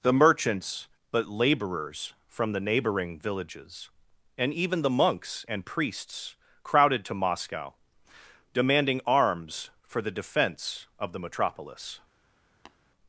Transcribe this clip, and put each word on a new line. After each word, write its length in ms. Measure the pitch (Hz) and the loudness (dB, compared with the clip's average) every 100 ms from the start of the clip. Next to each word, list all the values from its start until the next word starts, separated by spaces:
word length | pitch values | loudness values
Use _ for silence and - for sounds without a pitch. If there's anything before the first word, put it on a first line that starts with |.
The 100 | 123 | 4
merchants 720 | 131 156 156 120 98 - - - _ _ | 8 8 8 0 -2 -4 -12 -14 _ _
but 160 | 117 101 | -2 -2
laborers 840 | 104 127 143 101 87 76 78 - - _ | 0 2 2 0 -4 -6 -10 -14 -16 _
from 260 | - 110 | -4 -2
the 60 | 98 | -2
neighboring 600 | 101 117 113 98 87 80 | 0 0 0 -2 -4 -6
villages, 720 | 107 98 87 80 71 - - _ _ _ _ | -6 -4 -6 -12 -16 -18 -18 _ _ _ _
and 160 | - 127 | -4 -2
even 300 | 156 180 175 | 0 -2 0
the 80 | 143 | 2
monks 560 | 127 175 92 - - - | 4 4 2 -8 -12 -8
and 200 | 104 - | -8 -6
priests 720 | - 139 - - - - - _ _ | -4 -4 -6 -14 -14 -14 -18 _ _
crowded 400 | - 147 143 123 | 2 6 6 4
to 100 | 95 | -2
Moscow, 600 | 104 95 85 - 82 71 _ _ _ _ - - - _ | 0 0 0 -6 -8 -10 _ _ _ _ -20 -20 -20 _
demanding 480 | 123 127 143 135 131 123 | 0 4 4 2 -2 2
arms 680 | 139 117 87 82 - - _ | 4 4 2 -6 -12 -12 _
for 200 | _ 123 | _ -4
the 80 | 107 | -4
defense 800 | 95 - 151 117 82 - - - _ | -6 -2 0 0 -2 -10 -10 -16 _
of 140 | 101 | -8
the 80 | 92 | -6
metropolis. 800 | 87 - 98 - 73 67 - - _ _ _ _ _ _ - _ _ _ | -8 -2 -2 -2 -14 -14 -14 -16 _ _ _ _ _ _ -20 _ _ _